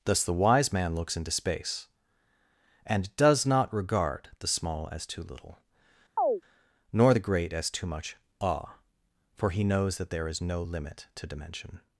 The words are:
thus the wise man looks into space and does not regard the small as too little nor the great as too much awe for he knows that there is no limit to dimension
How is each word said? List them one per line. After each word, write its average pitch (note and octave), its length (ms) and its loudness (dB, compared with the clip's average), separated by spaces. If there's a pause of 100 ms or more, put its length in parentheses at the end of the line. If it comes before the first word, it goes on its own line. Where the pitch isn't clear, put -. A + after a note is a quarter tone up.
thus G2+ 180 2
the F2+ 100 0
wise A2+ 400 4
man F2 220 0
looks E2 200 -4
into E2 160 -4
space - 560 -4 (960)
and G2+ 300 -2
does D3 300 6
not C3 280 4
regard F#2 560 0 (100)
the - 80 -6
small D#2+ 440 -2
as D#2+ 140 -10
too - 160 -10
little - 360 -14 (1300)
nor A#2+ 220 6
the A#2+ 80 4
great F2 320 -2
as E2 180 -4
too - 160 -8
much D#2+ 300 -8 (240)
awe - 340 -2 (600)
for G#2+ 160 0
he G2+ 140 0
knows G2 340 2
that F2+ 120 -6
there D#2+ 180 -2
is D#2+ 120 -6
no F2 220 -2
limit E2 540 -8
to - 120 -12
dimension E2 540 -12 (200)